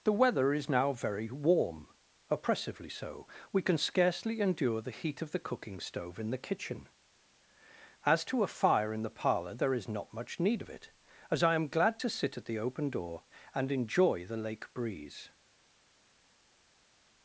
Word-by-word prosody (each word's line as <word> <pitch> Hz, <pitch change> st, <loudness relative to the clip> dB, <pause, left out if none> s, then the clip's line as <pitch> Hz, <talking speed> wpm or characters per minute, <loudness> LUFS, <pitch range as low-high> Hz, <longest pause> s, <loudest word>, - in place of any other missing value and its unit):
The 215 Hz, -, +4 dB
weather 210 Hz, -, +5 dB
is 145 Hz, 0 st, -1 dB
now 135 Hz, +1 st, +4 dB
very 110 Hz, -3 st, -3 dB
warm 135 Hz, -, +2 dB, 0.4 s
oppressively -, -, -1 dB
so. -, -, -9 dB, 0.2 s
We 195 Hz, -, +3 dB
can 180 Hz, -2 st, +3 dB
scarcely 180 Hz, +7 st, +2 dB
endure 155 Hz, -, +2 dB
the 110 Hz, +1 st, -8 dB
heat 155 Hz, -1 st, -4 dB
of 160 Hz, -2 st, -6 dB
the 180 Hz, -, 0 dB
cooking 110 Hz, -, -8 dB
stove 85 Hz, +1 st, -7 dB
in 110 Hz, 0 st, -4 dB
the 130 Hz, -, -1 dB
kitchen. -, -, -6 dB, 1.2 s
As 160 Hz, +3 st, +6 dB
to 255 Hz, -3 st, 0 dB
a 205 Hz, -, +4 dB
fire 110 Hz, -8 st, +3 dB
in 110 Hz, -, -4 dB
the 110 Hz, -, -3 dB
parlour 110 Hz, -, 0 dB
there 135 Hz, -, +1 dB
is 120 Hz, -5 st, -3 dB
not 105 Hz, -1 st, -6 dB
much 115 Hz, +8 st, -8 dB
need 205 Hz, +7 st, +2 dB
of -, -, -10 dB
it, -, -, -15 dB, 0.4 s
as -, -, +1 dB
I 165 Hz, -1 st, +7 dB
am 160 Hz, -1 st, +1 dB
glad 220 Hz, +10 st, +3 dB
to 245 Hz, -, 0 dB
sit 140 Hz, -8 st, -1 dB
at -, -, -9 dB
the 115 Hz, -1 st, -3 dB
open 125 Hz, +6 st, -2 dB
door 85 Hz, -9 st, -5 dB, 0.3 s
and 135 Hz, 0 st, -1 dB
enjoy 130 Hz, -, +3 dB
the 115 Hz, +3 st, -5 dB
lake 110 Hz, 0 st, -7 dB
breeze. 95 Hz, -, -7 dB
135 Hz, 175 wpm, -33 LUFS, 110-170 Hz, 1.2 s, I